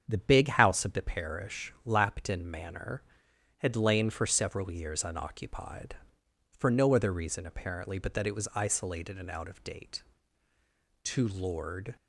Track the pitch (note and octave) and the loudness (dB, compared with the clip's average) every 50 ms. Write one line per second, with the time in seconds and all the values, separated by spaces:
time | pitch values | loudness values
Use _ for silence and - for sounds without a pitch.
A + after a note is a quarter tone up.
0 | _ - A2 G2 - - C#3 C3+ C#3 C#3 - - A#2+ G2 F#2 - - G#2 - F#2+ | _ -2 -4 -2 4 6 8 8 8 6 8 8 8 8 8 2 -4 -2 -4 -2
1 | - - - F2+ E2 D#2 D#2 F2 G2 G#2+ - - - - - - _ A#2 A2 G#2 | -4 -4 -6 -4 -6 -6 -6 -8 -8 -10 -10 -10 -10 -12 -14 -12 _ 2 4 4
2 | G#2 G#2+ - - - - G2 F2+ E2+ F2 E2 D#2+ E2+ E2+ F2 F2 - A#2 B2+ - | 4 4 0 -6 -4 -4 -4 -4 -4 -8 -8 -10 -10 -10 -12 -10 -8 -8 -8 -8
3 | _ _ _ _ _ _ _ _ _ _ _ _ - C3 A2 A2+ A2 G#2+ G#2+ G#2+ | _ _ _ _ _ _ _ _ _ _ _ _ -2 0 2 4 6 6 6 6
4 | A2 A2 - - A2 - - - G#2+ - - G2 F#2+ F2+ E2+ E2+ E2 D#2 D#2 - | 4 2 2 0 0 2 2 0 0 0 -2 -4 -4 -4 -6 -6 -6 -4 -4 -4
5 | - F2 E2 D#2+ - - - - - - - - - - - F2+ - - - - | -4 -4 -4 -6 -6 -8 -8 -12 -12 -10 -10 -10 -10 -10 -12 -14 -12 -14 -14 -16
6 | - - _ _ _ _ _ _ _ _ _ _ - C3 A#2+ B2+ C3+ C#3 C3+ A#2+ | -18 -20 _ _ _ _ _ _ _ _ _ _ 2 4 4 6 6 6 6 4
7 | G#2 G2+ F2+ F2 E2 D#2 - - - E2+ - - - F#2 F2+ F2 F2+ F#2 F#2+ F#2+ | 4 2 -2 -2 -4 -4 -6 -8 -8 -10 -12 -8 -6 -6 -6 -6 -6 -6 -6 -4
8 | - G2+ - G#2+ G#2 G#2 G#2 G#2+ G#2 - - G#2 G#2 G2+ - - - F#2 F2 E2 | -6 -4 -4 -2 -2 -2 -2 -4 -6 -4 -4 -4 -2 0 -2 -2 -2 -4 -6 -6
9 | E2 - F#2+ F#2+ F#2+ F#2 E2 E2 E2 F2 F2+ - - - - - - _ - - | -8 -8 -10 -10 -10 -8 -8 -8 -8 -10 -12 -14 -14 -12 -12 -12 -16 _ -16 -16
10 | _ _ _ _ _ _ _ _ _ _ _ _ _ _ _ _ _ _ _ _ | _ _ _ _ _ _ _ _ _ _ _ _ _ _ _ _ _ _ _ _
11 | _ - - C#3+ B2 G#2+ G2 F#2 F#2 F#2 E2+ D#2+ D2+ D#2+ F2 F#2+ G2 A#2+ B2 _ | _ -4 0 0 0 0 0 -2 -4 -2 -2 -4 -4 -6 -8 -8 -10 -12 -14 _
12 | _ | _